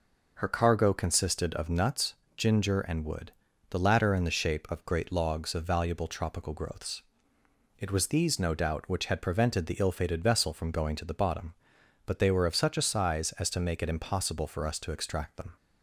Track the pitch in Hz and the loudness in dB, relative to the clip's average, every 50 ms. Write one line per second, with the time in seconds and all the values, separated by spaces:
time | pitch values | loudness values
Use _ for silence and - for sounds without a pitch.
0 | _ _ _ _ _ _ _ - - - - - 117 117 117 104 110 101 95 - | _ _ _ _ _ _ _ -4 -4 -4 2 4 6 6 6 8 6 4 4 4
1 | - 87 - - 95 90 - - 90 82 - - 80 85 85 87 92 127 - - | 0 2 2 2 2 2 0 0 -2 -2 -2 -4 -2 0 2 2 2 2 2 -2
2 | - - - _ _ _ _ - - 113 110 107 98 101 98 98 - - 82 80 | -4 -4 -4 _ _ _ _ 0 2 4 4 4 4 2 0 0 0 -2 -4 -4
3 | 78 78 - 80 80 - _ _ _ _ _ _ _ _ - 92 90 98 110 117 | -4 -4 -6 -6 -8 -14 _ _ _ _ _ _ _ _ -2 2 4 6 6 6
4 | 110 104 98 92 87 82 - - - 87 78 73 - - 87 - _ - 90 82 | 6 4 4 4 2 2 0 0 0 0 -2 -2 -4 -8 -8 -8 _ -2 -2 -2
5 | - - 90 87 82 80 78 80 82 - - 85 80 90 90 87 85 87 85 - | -2 -2 -2 0 0 0 -2 -2 -4 -4 -4 -4 -2 0 0 0 0 0 -2 -4
6 | 85 - - - 85 80 - - - 82 82 - 80 - - - - - - - | -6 -8 -4 -6 -6 -6 -6 -8 -8 -8 -6 -6 -8 -8 -8 -10 -10 -10 -10 -10
7 | _ _ _ _ _ _ _ _ _ _ _ _ _ _ _ _ - 92 98 95 | _ _ _ _ _ _ _ _ _ _ _ _ _ _ _ _ -6 -2 0 0
8 | - - - 151 170 165 - - 95 85 80 - 87 78 78 76 - - 92 85 | 0 2 2 2 2 2 0 0 0 0 0 0 0 0 0 -4 -4 -4 -4 -4
9 | - - 95 85 - 95 87 107 117 123 - 98 82 87 92 - 98 95 - - | 0 -2 -4 -2 -2 -2 2 4 2 4 2 0 -2 -2 -2 0 0 0 2 0
10 | 90 85 87 82 87 117 117 - - 80 78 - - 82 80 82 78 78 78 - | -2 -2 -2 0 2 2 2 2 0 -2 -4 -4 -6 -4 -2 -2 -2 -2 -2 -4
11 | - 82 80 - 101 90 78 - 87 80 - _ _ _ _ _ _ _ _ _ | -6 -8 -2 0 0 0 0 -4 -8 -12 -14 _ _ _ _ _ _ _ _ _
12 | _ - 98 - 101 98 95 92 90 85 - - - 156 - 160 - - - 107 | _ -6 0 2 4 4 4 4 2 2 2 0 0 0 0 0 -2 0 0 0
13 | 95 87 78 78 80 - - - 95 - - 90 87 87 82 - 85 80 80 80 | 0 0 0 0 -2 -4 -4 -4 -4 -2 -2 -2 -2 -2 -2 -2 -2 -2 -2 -4
14 | - - 101 95 - - 80 78 78 73 - 78 78 78 - - - - 78 - | -2 -2 -2 -2 -2 -2 -2 -4 -4 -4 -4 -4 -4 -4 -4 -6 -6 -8 -6 -6
15 | - - - 78 76 - _ - 78 87 - _ _ _ _ _ | -6 -6 -4 -6 -6 -6 _ -14 -14 -14 -16 _ _ _ _ _